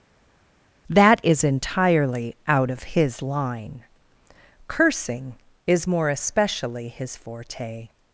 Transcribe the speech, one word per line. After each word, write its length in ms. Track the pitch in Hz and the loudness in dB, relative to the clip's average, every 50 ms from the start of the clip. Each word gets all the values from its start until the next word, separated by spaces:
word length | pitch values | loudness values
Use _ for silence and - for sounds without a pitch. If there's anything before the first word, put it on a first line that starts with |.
| _ _ _ _ _ _ _ _ _ _ _ _ _ _ _ _ _ - | _ _ _ _ _ _ _ _ _ _ _ _ _ _ _ _ _ 2
that 320 | 165 202 202 214 - - | 4 6 8 8 6 6
is 200 | - 165 160 143 | 4 2 2 4
entirely 920 | - 147 135 131 - - - 190 185 180 170 156 143 131 123 123 117 117 - _ _ | 4 2 2 0 -2 -4 0 2 4 4 4 4 2 2 -2 -4 -6 -8 -10 _ _
out 240 | - 151 135 131 123 | 0 2 2 2 0
of 140 | 127 123 - | -4 -8 -10
his 380 | - - 180 156 135 120 - | -2 0 2 2 2 0 -6
line. 640 | 139 135 139 147 139 123 123 113 107 107 - 123 - _ _ _ _ _ _ _ _ _ - _ - _ _ _ - - | -8 -6 -4 -4 -4 -4 -6 -8 -10 -14 -16 -16 -20 _ _ _ _ _ _ _ _ _ -20 _ -20 _ _ _ -14 -10
Cursing 680 | - - 330 330 - - - - 120 120 131 131 120 - _ _ _ _ _ | 0 2 2 2 2 -2 -8 -8 -8 -8 -10 -14 -14 -16 _ _ _ _ _
is 220 | - 180 175 - | 2 2 2 2
more 220 | 185 180 170 160 147 | 0 0 0 0 -2
especially 800 | 143 - - - - 208 208 202 - - - 120 120 120 120 120 | -2 -4 -6 -2 0 0 0 0 -2 -6 -8 -8 -8 -8 -12 -12
his 280 | - - 135 127 - | -10 -10 -10 -10 -10
forte. 720 | - _ 117 117 117 117 - - - 123 113 113 113 113 110 _ _ _ _ | -14 _ -14 -14 -14 -14 -14 -12 -10 -10 -10 -10 -14 -16 -18 _ _ _ _